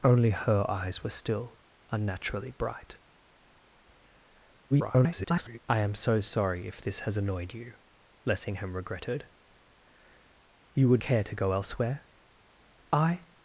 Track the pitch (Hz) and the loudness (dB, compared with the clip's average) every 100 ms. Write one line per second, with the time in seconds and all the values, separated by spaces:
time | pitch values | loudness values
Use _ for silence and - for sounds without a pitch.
0 | 135 123 117 101 - 101 - 98 92 - | 8 6 6 4 2 2 2 -2 -4 -4
1 | - - - 104 120 - _ _ - 110 | -2 -2 0 -4 -6 -16 _ _ -6 -2
2 | 104 92 - 104 127 - 117 - - - | -2 -2 -6 -6 -8 -6 -6 -6 -16 -20
3 | _ _ _ _ _ _ _ _ - - | _ _ _ _ _ _ _ _ -20 -20
4 | - - _ - - _ _ 143 107 127 | -20 -20 _ -20 -20 _ _ 0 4 4
5 | 127 - - 131 - 117 - 113 104 104 | 2 0 -2 -2 -4 -12 -2 0 0 0
6 | - 110 107 113 98 90 98 - - - | 2 2 2 0 0 -2 -8 -8 -6 -4
7 | - 101 98 92 87 113 120 - _ _ | -2 -2 -2 -4 -8 -12 -14 -18 _ _
8 | _ _ 123 98 - 98 98 92 92 92 | _ _ -2 -2 -2 -4 -6 -8 -8 -8
9 | - 123 - _ _ _ _ _ _ _ | -6 -8 -8 _ _ _ _ _ _ _
10 | - - - _ _ _ _ - 131 123 | -20 -20 -20 _ _ _ _ 2 6 4
11 | - 120 101 107 98 95 - - 120 139 | 4 0 0 -2 0 0 -2 -2 -2 -4
12 | - _ _ _ _ _ _ _ _ 147 | -10 _ _ _ _ _ _ _ _ 2
13 | 160 175 - _ | 2 0 -8 _